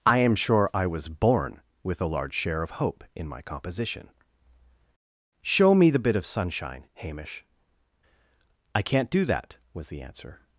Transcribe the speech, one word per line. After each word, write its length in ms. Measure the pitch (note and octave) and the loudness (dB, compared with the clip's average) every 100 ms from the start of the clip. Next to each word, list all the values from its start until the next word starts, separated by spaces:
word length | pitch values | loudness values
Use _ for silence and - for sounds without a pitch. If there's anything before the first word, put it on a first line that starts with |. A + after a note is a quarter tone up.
I 120 | A2+ B2 | 4 4
am 160 | B2 | 4
sure 340 | G#2+ - A2 G2 | 2 4 4 4
I 140 | G2 F#2 | 0 -2
was 220 | E2 D2+ | -2 -8
born 520 | D#2+ A2+ A#2+ C2 - _ _ | 2 4 4 0 -10 _ _
with 180 | F#2 F2 | -6 -2
a 60 | E2+ | -2
large 260 | D2+ C#2 | -2 -4
share 300 | - F2 D#2+ | -6 -4 -4
of 180 | E2 - | -6 -4
hope 220 | A#2 - - | -4 -4 -18
in 120 | - D#2 | -12 -10
my 160 | B1+ | -10
composition." 640 | - D2 - F2+ - - - _ _ _ _ _ _ _ _ _ _ _ _ _ | -12 -10 -8 -6 -6 -8 -14 _ _ _ _ _ _ _ _ _ _ _ _ _
"Show 320 | - - G3 | -4 4 6
me 160 | G3 E3+ | 8 6
the 100 | C3+ | 6
bit 140 | A#2 | 2
of 100 | G2+ | 0
sunshine, 640 | - - F2+ - C#2+ C2 - | -2 -4 -4 -4 -10 -12 -18
Hamish." 500 | - E2 D2+ D2 - _ _ _ _ _ _ _ _ _ _ _ _ _ | -14 -12 -10 -14 -16 _ _ _ _ _ _ _ _ _ _ _ _ _
"I 80 | G2+ | -6
can't 280 | - C3+ B2 | 0 0 2
do 160 | F#3 E3 | 0 0
that," 320 | E2 - - _ | -2 -4 -20 _
was 160 | - D2+ | -14 -12
the 100 | D2+ | -12
answer. 400 | C2 - B1 - _ | -12 -14 -16 -20 _